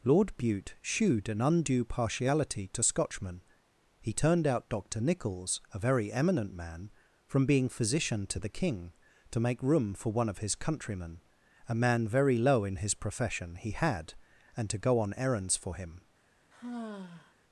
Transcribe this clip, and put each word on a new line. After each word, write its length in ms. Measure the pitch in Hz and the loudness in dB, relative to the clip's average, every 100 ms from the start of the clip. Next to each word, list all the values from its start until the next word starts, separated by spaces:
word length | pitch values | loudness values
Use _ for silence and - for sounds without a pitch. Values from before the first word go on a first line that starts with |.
Lord 320 | 117 165 190 | 6 6 4
Bute 400 | - 120 98 - - | 0 0 0 -4 -12
shewed 480 | - - 214 113 101 | -6 2 4 2 0
an 120 | 107 | 0
undue 440 | 131 170 143 127 | 2 2 2 0
partiality 800 | 117 - 113 - 127 151 139 - 95 | 0 -2 -2 0 0 2 0 -4 -6
to 120 | - | -2
Scotchmen. 640 | 110 - 156 - 92 90 _ _ _ _ _ _ | 0 0 -2 -4 -8 -8 _ _ _ _ _ _
He 120 | 113 | -4
turned 340 | - 151 175 147 | 2 4 4 4
out 220 | 120 - | 0 -2
Doctor 320 | 107 - 110 | -6 -6 -2
Nichols, 600 | 127 180 110 90 90 - - | 0 0 -2 -4 -6 -6 -8
a 60 | 98 | -4
very 340 | 120 131 104 | 0 2 0
eminent 400 | 110 180 165 101 | 0 2 2 -2
man, 400 | 85 85 82 98 - _ _ _ | -8 -10 -10 -14 -18 _ _ _
from 180 | 135 | 2
being 240 | 135 139 127 | 4 4 4
physician 560 | - 110 151 - 110 98 | 0 0 0 0 -2 -4
to 100 | 98 | -6
the 100 | 104 | -6
King, 440 | - 180 101 87 - _ _ _ | -2 -2 -2 -8 -16 _ _ _
to 100 | 117 | 0
make 200 | 120 120 | 0 0
room 340 | 131 160 107 | 2 2 2
for 180 | 92 117 | -2 -2
one 160 | 107 113 | 0 -2
of 100 | 95 | -2
his 160 | 107 | -4
countrymen, 680 | - - 147 - 95 82 82 _ _ _ _ - | -2 -2 -4 -6 -8 -8 -14 _ _ _ _ -4
a 60 | |
man 320 | 117 120 117 110 | 2 4 4 2
very 320 | 127 143 120 | 4 4 4
low 240 | 127 127 | 6 4
in 140 | 101 95 | 2 -2
his 180 | 101 | -2
profession. 640 | - 104 - 120 - 87 87 | -2 -4 -2 -2 -2 -8 -8
He 160 | 110 | -8
had 420 | - 160 92 80 - - _ _ - | -2 -2 -2 -8 -16 -20 _ _ -8
and 140 | 107 | -4
to 80 | 104 | 0
go 220 | 127 120 | 2 2
on 120 | 104 | 2
errands 420 | - 131 113 92 - | -2 0 0 -2 -4
for 180 | 98 | -4
him. 340 | 87 87 87 _ _ _ _ _ - 240 240 226 202 185 170 - _ _ | -8 -10 -14 _ _ _ _ _ -16 -10 -10 -10 -10 -14 -16 -20 _ _